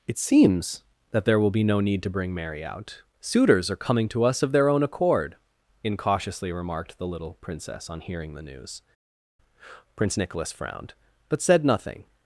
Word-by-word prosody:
"It - - -6
seems 280 - +4 0.3
that - - -1
there 110 -2 +5
will 105 -1 +3
be 110 +2 +1
no 105 -1 +2
need 100 -2 -1
to 100 - -3
bring 90 -1 -4
Mary 80 -3 -8
out, - - -12 0.2
suitors 230 - +4
are 95 - -3
coming 115 +2 0
to 115 +1 -1
us 125 0 +2
of 145 - +1
their 140 -1 +5
own 145 0 +3
accord," 175 +5 0 0.5
incautiously 100 -3 -2
remarked 85 -2 -8
the 90 - -7
little 80 -2 -9
princess - - -11
on 80 -1 -11
hearing 85 -4 -10
the 75 - -14
news. 65 -4 -14 1.1
Prince - - -1
Nicholas - - -4
frowned, - - -11 0.4
but 155 -1 -2
said 175 0 +5
nothing. 130 -8 -1
100 Hz, 175 wpm, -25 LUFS, 85-130 Hz, 1.1 s, there